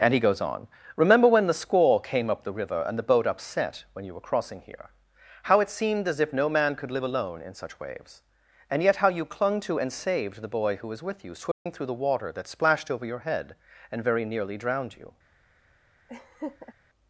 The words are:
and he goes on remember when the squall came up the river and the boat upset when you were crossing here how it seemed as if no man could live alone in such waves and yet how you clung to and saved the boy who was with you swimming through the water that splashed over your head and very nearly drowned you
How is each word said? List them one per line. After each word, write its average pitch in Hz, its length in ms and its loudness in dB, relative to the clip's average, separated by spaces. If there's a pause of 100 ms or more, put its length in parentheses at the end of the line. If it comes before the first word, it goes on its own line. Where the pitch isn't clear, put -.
and 120 140 6
he 127 40 4
goes 104 220 2
on 65 260 -6 (280)
remember 220 320 6
when 220 180 6
the 170 80 2
squall 151 460 4
came 117 320 -2
up - 120 -2
the 101 160 -6
river 87 280 -4
and 110 100 -4
the 113 120 -6
boat 120 180 4
upset - 680 -6
when 98 100 -12
you 92 120 -12
were 85 120 -14
crossing 110 340 -4
here - 280 -18 (540)
how 196 160 6
it 202 100 2
seemed 214 380 -2
as 151 120 -2
if 151 140 2
no 143 160 2
man 151 260 2
could 131 140 -10
live 131 140 -2
alone 113 360 -4
in 82 140 -12
such - 260 -14
waves - 440 -14 (440)
and 147 140 -2
yet 196 140 4
how 202 140 4
you 170 180 -2
clung 208 320 0
to 185 200 -4
and 123 140 -2
saved 110 480 -4
the 110 160 -6
boy 104 200 0
who 117 100 -12
was 110 160 -10
with 190 200 -10
you 87 120 -12
swimming - 360 -6
through 143 140 -8
the 123 160 -6
water 127 300 -2
that 92 160 -10
splashed - 420 2
over 123 160 -4
your 117 140 -6
head 113 360 -6 (360)
and 117 120 -6
very 117 220 2
nearly 107 320 -4
drowned 123 400 -4
you - 160 -20 (2000)